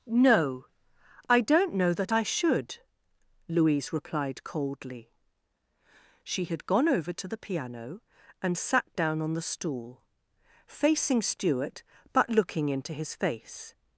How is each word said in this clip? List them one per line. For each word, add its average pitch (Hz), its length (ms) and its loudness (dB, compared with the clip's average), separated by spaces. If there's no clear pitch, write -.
No; 214 600 4
I 240 120 6
don't 320 320 4
know 180 200 2
that 185 200 -2
I 226 120 2
should," 202 560 -2
Louise 160 460 2
replied 143 500 -4
coldly. 135 680 -8
She - 220 -4
had 170 220 -6
gone 254 220 4
over 175 240 0
to - 140 -10
the 220 100 -8
piano 127 640 -8
and 180 160 0
sat - 280 0
down 156 260 0
on 156 120 0
the 165 80 -2
stool, 127 600 -8
facing 285 560 2
Stuart, 151 600 -2
but 262 160 2
looking 185 400 2
into 139 240 -4
his 147 220 -8
face. - 600 -6